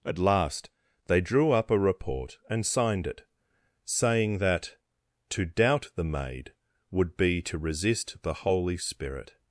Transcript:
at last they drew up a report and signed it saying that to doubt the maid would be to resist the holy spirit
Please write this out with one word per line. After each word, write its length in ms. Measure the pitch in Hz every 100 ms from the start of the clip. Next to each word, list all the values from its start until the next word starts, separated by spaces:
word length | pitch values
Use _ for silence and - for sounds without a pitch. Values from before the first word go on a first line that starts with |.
at 160 | 85 82
last 500 | 92 98 76 - - _ _ _ -
they 140 | 90
drew 300 | 87 127 156
up 200 | 117 -
a 80 | 107
report 580 | 98 92 - 65 65 - -
and 160 | 113
signed 400 | 107 135 117 104
it 180 | 110 - _ _ _ _ _ _
saying 540 | - - 120 113 107 101
that 380 | 95 87 - _ _ _ _ _ _
to 160 | -
doubt 460 | 87 95 117 143 -
the 100 | -
maid 480 | 82 73 67 64 - _ _ _ _
would 260 | 95 87
be 260 | - 92 87
to 140 | - 82
resist 580 | 78 78 101 117 - -
the 100 | 82
holy 440 | 76 98 95 90 87
spirit 580 | - - 69 67 - _ _